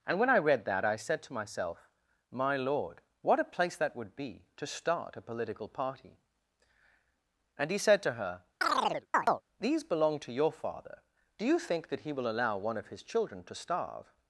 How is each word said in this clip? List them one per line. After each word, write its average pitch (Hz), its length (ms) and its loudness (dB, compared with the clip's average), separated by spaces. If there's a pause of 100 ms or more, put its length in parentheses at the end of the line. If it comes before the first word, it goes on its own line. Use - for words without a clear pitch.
And 170 140 0
when 247 100 4
I 254 80 6
read 147 280 4
that 98 200 2
I 107 100 4
said 156 280 -4
to - 100 -14
myself, 104 560 -6 (420)
my 135 260 0
Lord, 127 440 -2 (200)
what 196 180 4
a - 160 -4
place 180 220 0
that 147 200 -2
would 110 200 -10
be 135 280 -10 (120)
to 147 100 -6
start - 500 -4
a - 60 -12
political 113 460 -6
party. 131 480 -8 (1400)
And 147 120 -2
he 202 80 0
said 202 260 6
to 139 100 0
her: 92 280 -6 (1200)
"These 294 240 2
belong 156 360 2
to - 120 -10
your 147 200 2
father; - 500 -8 (340)
do 196 80 -4
you 311 140 4
think 170 320 -2
that 135 100 -2
he 151 140 -6
will 127 140 0
allow 110 280 2
one 107 220 -2
of 98 100 -8
his 101 140 -12
children 165 420 -4
to - 100 -14
starve? 95 600 -6 (160)